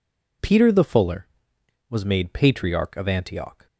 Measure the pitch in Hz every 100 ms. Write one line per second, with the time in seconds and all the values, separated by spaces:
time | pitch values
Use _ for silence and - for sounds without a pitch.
0 | _ _ _ _ - 214 233 196 - 120
1 | 87 87 - _ _ _ _ _ _ 117
2 | 98 95 90 - 143 - 90 85 80 -
3 | 98 92 - 95 - _ _